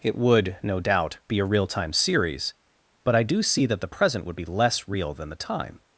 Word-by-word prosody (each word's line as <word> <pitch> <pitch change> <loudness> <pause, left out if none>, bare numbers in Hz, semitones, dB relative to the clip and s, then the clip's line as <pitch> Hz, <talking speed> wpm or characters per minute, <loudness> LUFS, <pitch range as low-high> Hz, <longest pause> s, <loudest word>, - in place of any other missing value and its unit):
It 110 - -1
would, 110 -7 +3
no 100 -2 -2
doubt, 90 -3 0
be 105 - -1
a 100 - +1
real 100 -1 +2
time 90 -6 -4
series, - - +2 0.5
but 125 -2 +4
I 115 - +6
do 175 - 0
see 140 - +4
that 110 -4 -2
the - - -5
present - - 0
would 85 -1 -9
be 85 - -8
less 115 +8 +1
real 95 -6 -4
than 80 0 -11
the 80 - -11
time. - - -7
100 Hz, 230 wpm, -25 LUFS, 90-115 Hz, 0.5 s, I